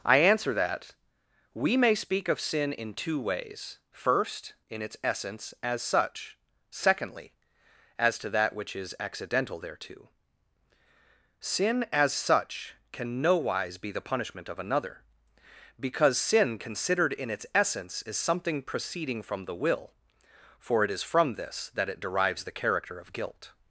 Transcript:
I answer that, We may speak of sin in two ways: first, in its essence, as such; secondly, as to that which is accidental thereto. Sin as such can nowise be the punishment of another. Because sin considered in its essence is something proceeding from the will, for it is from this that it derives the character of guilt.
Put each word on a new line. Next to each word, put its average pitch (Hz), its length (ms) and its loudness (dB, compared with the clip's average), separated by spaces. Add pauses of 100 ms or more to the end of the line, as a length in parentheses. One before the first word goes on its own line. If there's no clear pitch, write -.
I 127 140 6
answer 170 360 4
that, 90 400 -2 (600)
We 196 240 2
may 233 180 6
speak 190 320 -2
of 165 120 2
sin 147 340 0
in 110 200 -6
two 156 280 -2
ways: - 560 -4 (140)
first, - 640 0 (140)
in 110 140 -8
its 107 220 -6
essence, 110 580 -4
as 120 220 -2
such; - 560 0 (320)
secondly, - 640 0 (640)
as 117 200 4
to 110 120 -6
that 107 240 2
which 104 200 -6
is 95 240 -6
accidental 101 600 -4
thereto. - 500 -12 (1300)
Sin 233 520 0
as 147 220 4
such - 600 0 (160)
can 123 300 -4
nowise 104 560 2
be 101 140 -8
the 95 160 -6
punishment 113 420 -4
of 87 100 -8
another. 107 440 -4 (760)
Because 131 380 4
sin 151 400 4
considered 151 560 0
in 127 160 -6
its 110 240 -6
essence 107 500 0
is 107 140 -6
something 165 460 0
proceeding 127 580 -4
from 98 240 -6
the 92 100 -4
will, 139 380 0 (640)
for 113 260 4
it 101 80 2
is 92 120 -4
from 160 320 2
this - 400 -8
that 98 140 0
it 92 100 -8
derives 95 440 0
the - 160 -12
character 92 380 -2
of 85 160 -14
guilt. - 380 -8 (180)